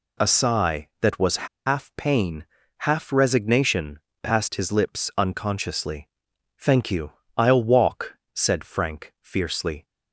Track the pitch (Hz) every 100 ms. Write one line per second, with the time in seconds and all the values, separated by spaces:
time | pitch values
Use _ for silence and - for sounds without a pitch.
0 | _ _ 104 - 123 113 87 78 73 _
1 | 110 - 92 - - _ - 143 - -
2 | 147 139 90 80 - _ _ _ - 156
3 | - 135 131 123 104 120 139 95 76 73
4 | _ _ - 110 - - 92 104 101 -
5 | - - 95 - 104 98 - - 90 76
6 | - _ _ _ _ _ - 131 - 90
7 | 76 _ _ - 117 131 113 123 95 -
8 | - - _ - - 87 - - 82 78
9 | - _ _ 98 85 - 85 73 _ _
10 | _